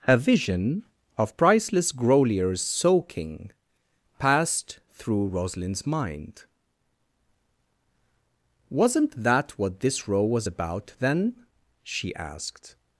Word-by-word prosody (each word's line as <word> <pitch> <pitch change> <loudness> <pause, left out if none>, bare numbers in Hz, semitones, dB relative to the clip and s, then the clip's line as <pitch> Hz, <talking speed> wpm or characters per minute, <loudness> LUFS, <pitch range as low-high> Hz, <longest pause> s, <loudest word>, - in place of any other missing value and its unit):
A 130 0 +8
vision 125 - +1 0.3
of 110 0 -2
priceless 185 -1 +4
Groliers 115 -8 +3
soaking 90 - 0 0.7
passed 145 +5 +1
through 100 -3 -2
Rosalind's 95 0 -5
mind. 130 - -6 2.2
"Wasn't 240 - +2
that 125 +4 +2
what 95 -2 -4
this 130 -3 -1
row 100 0 +1
was 115 -1 0
about, 90 +2 -7
then?" 175 - 0 0.5
she - - -5
asked. - - -11
120 Hz, 90 wpm, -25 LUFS, 95-160 Hz, 2.2 s, A